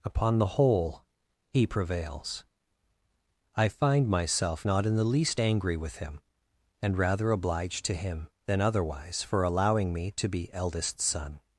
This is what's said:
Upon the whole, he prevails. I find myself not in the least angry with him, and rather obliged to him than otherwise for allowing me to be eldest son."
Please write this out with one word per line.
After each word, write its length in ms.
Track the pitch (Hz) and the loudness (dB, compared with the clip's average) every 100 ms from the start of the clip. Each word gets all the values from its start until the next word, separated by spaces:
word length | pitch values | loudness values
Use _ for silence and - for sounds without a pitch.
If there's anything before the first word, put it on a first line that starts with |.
Upon 360 | - - 113 113 | -4 0 2 4
the 180 | 101 - | 2 4
whole, 480 | 139 101 82 - _ _ _ _ _ | 4 4 0 -6 _ _ _ _ _
he 180 | 139 110 | 2 2
prevails. 760 | 107 85 87 80 - - - - _ _ _ _ _ _ _ _ _ _ | 0 -2 -2 -4 -8 -10 -12 -14 _ _ _ _ _ _ _ _ _ _
I 140 | - 110 | 0 0
find 380 | - 143 143 123 | 2 2 4 4
myself 600 | 92 85 - 87 80 | 2 0 -2 -2 -2
not 200 | 104 98 | 0 0
in 120 | 107 110 | 2 0
the 80 | |
least 360 | 113 139 160 - | 2 0 0 0
angry 380 | 110 107 92 82 | 2 2 0 -2
with 200 | 80 - | -6 -8
him, 240 | 80 73 _ _ _ _ _ _ | -12 -12 _ _ _ _ _ _
and 140 | 104 95 | -2 2
rather 340 | 90 98 110 | 2 2 0
obliged 540 | 104 90 85 90 - | 0 0 -2 -4 -6
to 100 | - | -6
him 340 | 85 95 80 80 _ - | -4 -4 -6 -10 _ -2
than 140 | 98 | 2
otherwise 600 | 104 110 80 71 80 - | 2 2 -2 -6 -10 -10
for 200 | - 101 | -2 0
allowing 500 | 90 90 101 110 92 | 2 2 2 2 0
me 180 | 85 90 | -2 -4
to 160 | - 104 | -4 -2
be 240 | 92 85 | -2 -6
eldest 480 | 90 90 82 - - | -4 -4 -2 -6 -4
son." 380 | - - 78 73 _ | -4 -4 -8 -12 _